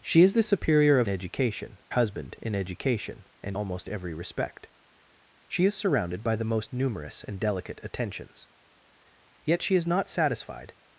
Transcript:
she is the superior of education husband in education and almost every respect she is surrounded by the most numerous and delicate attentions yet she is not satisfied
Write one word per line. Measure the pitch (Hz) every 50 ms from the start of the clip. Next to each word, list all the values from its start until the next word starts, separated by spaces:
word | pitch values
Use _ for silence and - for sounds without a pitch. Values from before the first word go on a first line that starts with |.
she | - - - 165 180
is | 196 202
the | 233 214
superior | - 208 - - - 156 151 147 147 143
of | 131 120 104
education | 98 92 95 92 - - 131 117 - - - - - - _ _
husband | - 127 120 107 101 82 71 71 - -
in | - 113 104
education | 98 95 90 92 - - 135 123 107 - - - - - _ _ _ -
and | 98 98
almost | 101 107 98 92 90 - -
every | - 95 90 87 80
respect | 80 85 - - - 76 - - - - - _ _ _ _ _ _ _ _ _ _ _ _ _ _ _ _
she | - - 180
is | 202 208
surrounded | - - 196 151 117 90 87 90 98
by | 113 117 113
the | 110 113
most | 110 113 110 - -
numerous | 127 123 135 131 110 85 73 73 - - -
and | - 104 92
delicate | 110 107 101 92 - - - -
attentions | - 107 - - 120 104 - - - - _ - - _ _ _ _ _ _ _ _ _ _ _ _ _ _ _ _ _ _ _
yet | _ 151 165 170
she | - - 190
is | 180 160
not | 170 175 185 - -
satisfied | - 180 160 143 123 - - - 64 60 64 - - _ _ _ _